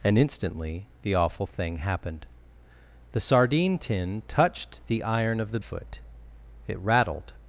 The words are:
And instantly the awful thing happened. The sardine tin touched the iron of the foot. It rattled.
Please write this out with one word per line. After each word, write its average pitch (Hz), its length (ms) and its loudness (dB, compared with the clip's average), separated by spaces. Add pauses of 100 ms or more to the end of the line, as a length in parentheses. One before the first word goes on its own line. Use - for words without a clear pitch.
And 104 140 4
instantly 87 680 -2 (180)
the 101 120 0
awful 87 320 2
thing 85 300 -6
happened. 82 480 -4 (880)
The 113 80 0
sardine 147 580 4
tin 95 480 -4
touched - 600 -2
the 113 160 0
iron 113 360 0
of 110 120 -4
the 113 100 -2
foot. - 400 -12 (680)
It - 120 -4
rattled. 98 560 0 (140)